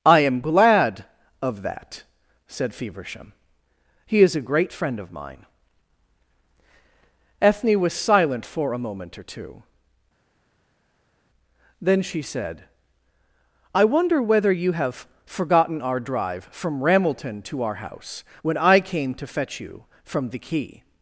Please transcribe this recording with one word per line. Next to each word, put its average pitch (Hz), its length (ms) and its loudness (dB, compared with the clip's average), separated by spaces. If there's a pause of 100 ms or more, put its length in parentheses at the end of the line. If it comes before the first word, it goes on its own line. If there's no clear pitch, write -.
"I 160 160 8
am 127 200 0
glad 160 640 4 (380)
of 117 180 -4
that," - 420 -10 (440)
said 123 260 -6
Feversham. 98 600 -12 (760)
"He 214 140 4
is 180 140 8
a 151 60 0
great 147 320 -2
friend 131 260 -6
of 87 120 -12
mine." 71 340 -14 (2000)
Ethne 208 380 4
was 175 140 0
silent 156 520 2
for 139 280 -4
a 123 60 -4
moment 98 380 -8
or 101 60 -16
two. 87 400 -14 (2250)
Then 190 200 2
she 175 220 -6
said: 90 420 -8 (1080)
"I 196 100 6
wonder 311 380 2
whether 214 300 2
you 180 200 0
have 147 340 -4 (200)
forgotten 165 560 2
our 127 180 -2
drive 98 460 -4
from 147 360 -6
Ramelton 147 640 0
to 135 180 -6
our 107 140 -2
house - 480 -14 (180)
when 156 160 -2
I 185 220 6
came 143 360 -4
to 139 120 -12
fetch - 320 -6
you 92 260 -14 (180)
from 131 260 -4
the 123 100 -8
quay? - 440 -6 (180)